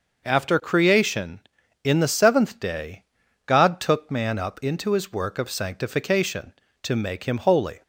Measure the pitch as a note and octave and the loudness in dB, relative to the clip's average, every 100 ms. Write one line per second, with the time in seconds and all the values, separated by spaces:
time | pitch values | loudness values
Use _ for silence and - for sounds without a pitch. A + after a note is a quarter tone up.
0 | _ _ B2+ C3+ - E3+ - F3 F3 G#3 | _ _ -2 -2 2 -2 2 2 4 4
1 | G#3 A2 F2 G#2 _ _ _ _ C#3 D#3 | 2 -4 -8 -12 _ _ _ _ 0 2
2 | D#3 - G#3+ C4 G#3+ - F#2+ D#2+ D#2 F#2+ | 2 4 4 4 0 -2 -6 -6 -8 -14
3 | _ _ _ _ - C3 F3 F3 - D#3 | _ _ _ _ 2 4 4 2 -2 -2
4 | _ C3 A2+ A2 F#2 - C3+ D#3+ G#3+ G3+ | _ -4 -2 -2 -6 -6 -6 -4 -2 -4
5 | F3+ G2+ F#2+ - B2 - F#2+ F#2 B2+ D3 | -4 -4 -4 -4 -6 -6 -6 -6 -4 -4
6 | - G3 F#3 F#2 - _ _ _ - A#2+ | 0 0 0 -6 -12 _ _ _ -4 -2
7 | G2+ F#2 - A#2+ F#3 F3 F2+ - | -2 -6 -6 0 2 2 0 -8